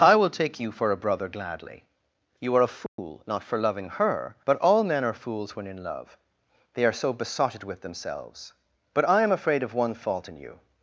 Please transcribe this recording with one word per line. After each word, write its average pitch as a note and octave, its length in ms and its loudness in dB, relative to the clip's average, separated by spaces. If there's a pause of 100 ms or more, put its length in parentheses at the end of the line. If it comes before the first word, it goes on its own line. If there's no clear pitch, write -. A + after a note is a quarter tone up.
"I F3 140 10
will G3+ 160 4
take - 280 -4
you A2+ 120 -4
for A2 180 0
a G2 80 2
brother G2 300 -2
gladly. F2+ 560 -10 (560)
You B2 160 0
are B2 80 8
a A#2+ 120 0
fool - 520 -12
not G#2 160 -2
for - 180 -2
loving G2+ 280 -2
her, G#2+ 460 -2 (100)
but C3+ 120 4
all G#3+ 260 4
men D3+ 200 0
are A2+ 100 0
fools G#2+ 420 -8
when G2+ 120 -10
in F#2+ 160 -12
love, C#2+ 340 -10 (560)
they A#2+ 120 2
are A2 80 4
so C3 200 0
besotted A#2 500 -4
with G2 180 -8
themselves. D2 720 -10 (420)
But - 120 4
I G3+ 180 4
am G#3 80 2
afraid D3 300 2
of A2 120 -6
one A#2+ 200 0
fault F#2+ 360 -4
in E2 80 -16
you." C2 240 -16 (220)